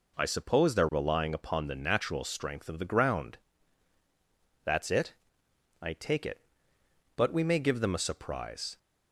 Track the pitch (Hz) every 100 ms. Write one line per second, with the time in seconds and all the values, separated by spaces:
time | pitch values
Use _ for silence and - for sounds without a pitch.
0 | _ - 73 98 - 131 165 104 80 73
1 | 73 80 78 80 - 80 73 67 71 107
2 | - 73 64 - 76 73 - 80 90 107
3 | 135 95 60 - _ _ _ _ _ _
4 | _ _ _ _ _ _ - 78 - 104
5 | - _ _ _ _ _ _ _ 85 80
6 | - 151 - - _ _ _ _ _ _
7 | _ - 123 165 165 170 139 123 107 90
8 | - - - 65 57 55 - - _ _
9 | _